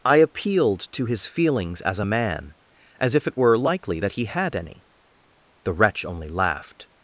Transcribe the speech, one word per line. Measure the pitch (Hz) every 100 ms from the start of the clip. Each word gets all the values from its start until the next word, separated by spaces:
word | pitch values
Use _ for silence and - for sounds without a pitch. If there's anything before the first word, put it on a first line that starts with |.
I | 123 151
appealed | 156 - 202 190 127 95 -
to | -
his | 117 113 -
feelings | - 165 127 87 87
as | - 95
a |
man, | 101 113 113 73 73 - _ _ _ _
as | 127 139
if | 151
it | -
were | 120 113
likely | 143 185 - 82
that | 98
he | -
had | 110 170 185 95
any. | 80 - _ _ _ _ _ _ _ _
The | 104
wretch | 85 107 -
only | 82 85 80
laughed. | 85 92 71 - - - _